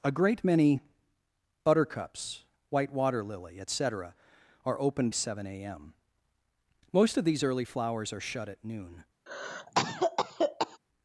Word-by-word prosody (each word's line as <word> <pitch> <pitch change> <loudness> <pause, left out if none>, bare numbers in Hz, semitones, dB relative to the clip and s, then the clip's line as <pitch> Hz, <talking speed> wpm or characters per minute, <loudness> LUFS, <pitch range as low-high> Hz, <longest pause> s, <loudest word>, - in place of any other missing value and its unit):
A 140 - +3
great 195 - +3
many 155 -7 +6 0.8
(Buttercups, 155 -2 +1 0.3
White 140 -1 +1
Water 130 -4 +1
Lily, 95 -3 -12
et 95 - -12
cetera) 95 -7 -2 0.5
are - - -1
open 140 -4 +1
seven 105 -3 -2
A 95 0 -10
M. 80 -6 -12 1.0
Most 205 +5 +5
of - - +1
these 150 -3 +3
early 130 -3 +1
flowers 115 -3 -3
are 105 - -8
shut 105 - -5
at 100 +2 -14
noon. 90 -7 -11
115 Hz, 125 wpm, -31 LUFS, 100-140 Hz, 1.0 s, many